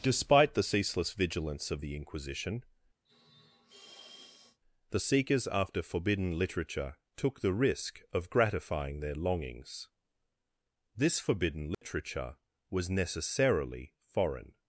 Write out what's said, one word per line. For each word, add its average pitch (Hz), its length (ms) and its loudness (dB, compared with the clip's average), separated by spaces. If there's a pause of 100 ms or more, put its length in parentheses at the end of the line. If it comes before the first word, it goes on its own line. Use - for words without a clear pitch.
Despite 143 540 6
the 101 80 4
ceaseless - 500 0
vigilance 80 600 -2
of 73 100 -2
the 73 160 -6
Inquisition, 73 680 -6 (2250)
the 101 100 0
seekers 135 480 2
after 92 340 0
forbidden 95 560 0
literature 80 600 -4 (180)
took - 240 -2
the 95 140 2
risk - 460 0 (120)
of 90 160 -2
gratifying 80 720 0
their 73 140 -4
longings. 76 720 -4 (1040)
This 143 240 2
forbidden 80 520 0
literature 71 680 -6 (320)
was 92 220 -2
necessarily 82 1080 0
foreign. 69 560 -2 (140)